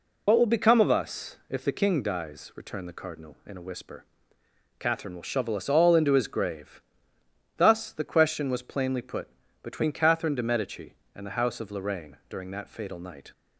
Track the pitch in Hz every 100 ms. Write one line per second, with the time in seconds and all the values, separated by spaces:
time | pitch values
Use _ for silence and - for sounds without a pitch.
0 | _ _ - 233 226 226 214 240 170 107
1 | 85 - - - _ 131 - - 202 165
2 | 104 90 80 73 - - - 101 90 85
3 | 92 78 78 73 - 95 87 90 - 73
4 | _ _ _ _ _ _ _ _ 123 117
5 | 98 90 - 139 117 104 - 147 175 165
6 | 147 139 - 113 92 80 73 - _ _
7 | _ _ _ _ _ _ 180 220 - -
8 | 151 160 156 - 139 127 - 139 131 131
9 | - 101 - _ _ _ 120 - 151 -
10 | 160 165 160 131 117 120 98 - 76 _
11 | _ - 101 98 120 - 104 101 95 95
12 | 76 76 _ 101 92 98 - - 101 90
13 | 90 73 - _ _